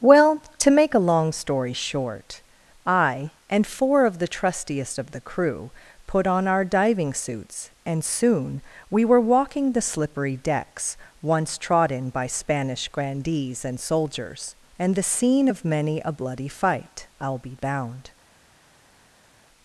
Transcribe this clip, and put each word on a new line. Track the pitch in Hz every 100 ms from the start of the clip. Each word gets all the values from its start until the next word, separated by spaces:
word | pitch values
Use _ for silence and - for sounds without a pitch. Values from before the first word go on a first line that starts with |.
'Well, | 233 285 302 311 - -
to | 277
make | 285 302
a | 233
long | 175 165 160
story | - - 139 127
short, | 123 - 143 123 104 - - _ _ _ _ -
I | 185 151 127 151 _ -
and | 202 208
four | - 262 285 240
of | 170
the | 175
trustiest | - 190 175 - 139 127 -
of | 131
the | -
crew | - - 170 90 113 - - - -
put | 190 185
on | 185 190
our | 190
diving | 185 190 214 208 160
suits, | 180 - 113 - - - _ -
and | 160
soon | - - 240 190 135 139 - - -
we | 208
were | 226 247
walking | 220 247 277 294 269
the | 240
slippery | - 160 151 - 139 131
decks | 156 135 - - - - - _
once | 151 160 160 -
trodden | - 170 160 127 131
by | 131 127
Spanish | - - 147 135 123 -
grandees | - 139 139 135 160 131 123 135
and | 123
soldiers, | - 160 156 - 101 - - - _ -
and | 180
the | 196
scene | 185 - 247 269
of | 269 202
many | 165 151 151 156
a | -
bloody | 147 127 127 139
fight, | - 190 147 - - - _
I'll | 135 131
be | 127
bound. | 127 135 139 120 127 - _ _ _ _ _ _ _ _ _ _ _ _ _ _ _